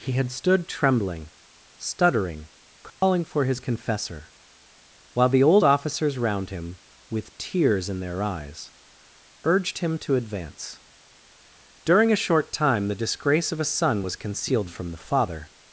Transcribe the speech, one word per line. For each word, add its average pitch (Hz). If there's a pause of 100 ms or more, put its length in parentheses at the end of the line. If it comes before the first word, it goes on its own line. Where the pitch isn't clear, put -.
He 131
had 127
stood 180
trembling, 95 (480)
stuttering, 92 (340)
calling 185
for 147
his 127
confessor, 104 (840)
while 123
the 131
old 180
officers 143
round 104
him, 87 (320)
with -
tears 107
in 92
their 90
eyes, 80 (720)
urged 180
him 160
to -
advance. 107 (1080)
During 214
a 202
short -
time 117
the 101
disgrace 143
of 156
a 156
son 120
was 95
concealed 104
from 87
the 82
father. 87 (220)